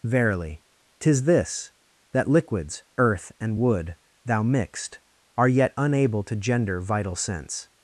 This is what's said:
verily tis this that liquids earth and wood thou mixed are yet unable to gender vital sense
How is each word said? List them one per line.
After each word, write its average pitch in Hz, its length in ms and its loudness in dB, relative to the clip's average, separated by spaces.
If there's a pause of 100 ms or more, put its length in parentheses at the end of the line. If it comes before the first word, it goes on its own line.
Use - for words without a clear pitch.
verily 104 600 0 (360)
tis 139 260 2
this - 480 0 (380)
that 127 160 0
liquids 113 560 0 (140)
earth 113 420 0
and 110 200 -2
wood 92 380 0 (280)
thou 110 180 0
mixed 120 580 -2 (360)
are 123 140 4
yet 127 260 2
unable 139 480 0
to 110 140 -6
gender 104 420 -2
vital 98 360 -4
sense - 520 -8 (160)